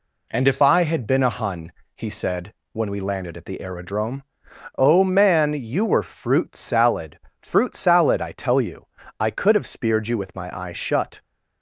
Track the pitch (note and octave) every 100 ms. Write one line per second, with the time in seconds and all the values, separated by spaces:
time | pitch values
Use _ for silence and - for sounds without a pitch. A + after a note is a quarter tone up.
0 | _ _ _ A#2+ C3 C3 C#3 E3+ D#3+ D#3+
1 | A2 C3 B2+ A#2+ G#2+ F2+ E2 - _ -
2 | A2 - G2 F2+ F2 _ _ A2 G#2 G2+
3 | F#2+ G2 F2 E2 F2+ F#2+ F#2 F2+ F2+ G2+
4 | A2 C#3 _ _ _ - - - C3+ F3
5 | F#3+ F#3 G3+ E3 D3+ D3 A2+ D3 A3 B2+
6 | - - A#2 C3+ - - - A#2 A#2+ G2
7 | D#2+ - - _ - F#3 B3 - F3+ F3
8 | D3+ G2+ E2+ - B2+ C3+ G#2 D2 _ _
9 | - _ A2 - F#3+ G#3+ C3 - A2+ A2
10 | G#2+ A#2 F#2+ F#2+ F2+ - F2+ F2 - C#3+
11 | - - _ _ _ _